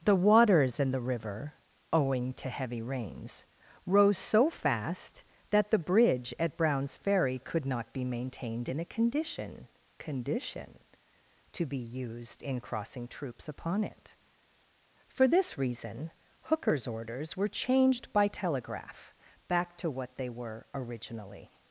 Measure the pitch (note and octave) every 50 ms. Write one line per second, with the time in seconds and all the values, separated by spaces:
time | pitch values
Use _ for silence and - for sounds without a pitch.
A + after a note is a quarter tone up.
0 | - G#3+ G3+ F3+ F3+ G#3 G#3+ A3+ A#3 G#3+ F#3+ D#3 C#3 B2+ A#2+ - C#3 C3+ B2+ C3
1 | A#2+ B2+ B2+ A2+ - G#2+ G2 A2 C#3 D3 - _ _ _ _ _ _ _ - E3
2 | C#3 C3+ C3+ B2+ B2 B2+ C3 - - C3+ - - C3+ A#2 A#2+ A#2 A2+ A#2+ C3+ C3
3 | A2+ E2+ - B1+ - A#2+ - - - _ _ _ - - - - _ E3+ F#3 G3+
4 | G3+ G3+ G#3 - - - - G#3+ C4 E4 - - - D3 A#2+ A2 G#2 C3 F#3 -
5 | - - - - _ _ _ _ _ _ - G#3 G#3 - - F#3+ D3+ - F3+ G#3+
6 | A#3+ G3 C3+ B2 B2 - - - D#3+ D#3+ - - E3 D#3 C#3+ C3+ C#3 C#3 - -
7 | - G3 G3+ F#3+ D3+ B2+ C3 C3 - - - E3 C3+ C3+ C3 A#2+ A#2 _ _ C3
8 | B2+ B2+ B2 A#2+ B2 C3 - - C3 A#2 A2+ A#2+ A#2+ C3 C3 D3+ F3 _ - A3
9 | A#3 A#3 A3+ D4 D#4+ - - - A2 G2 - - - - _ _ _ _ _ _
10 | - - C#3+ C3 A#2+ C#3 D#3+ B3+ - - - - - - - - _ _ _ _
11 | _ _ _ _ _ _ _ _ _ _ - - E3+ C3 C#3 C3 A#2+ A#2 A#2+ C3
12 | B2+ A#2 A#2 A#2+ A#2+ - - - - C#3 C3 B2 - - B2 G#2+ G2+ - - B2
13 | A#2+ A#2+ - - D3 B2 - - - - D3 - - E3 F3+ G#3 G#3 - - -
14 | _ - - _ _ _ _ _ _ _ _ _ _ _ _ _ _ _ _ _
15 | _ _ - - C4 B3+ C#4+ F#4 F#4+ - - - C3+ B2+ A#2+ - - A2 G#2 A#2+
16 | D#3+ D#3+ _ _ _ _ _ _ _ - D#4+ D#4 - A3+ E3 C3+ - B2+ A2+ A2+
17 | A#2 A2 A#2 C3 D#3 D#3 - F#3 G3 G#3 - - - - C4 C4 C4 C4 B3+ -
18 | - - - G#3 G#3 G#3 - - - F3 D3 C3 - - A2 F2+ - - - -
19 | - - _ _ _ - - _ _ - F3 F3 F3 F3 - - - E3 B2 C3
20 | B2+ - _ - C3 B2 A#2 A#2 B2 A2+ A2 A2+ - _ - C#3 B2+ A#2 A#2+ A2
21 | - - A#2+ A2 G2+ G2 G#2 E2+ - - _ _ _ _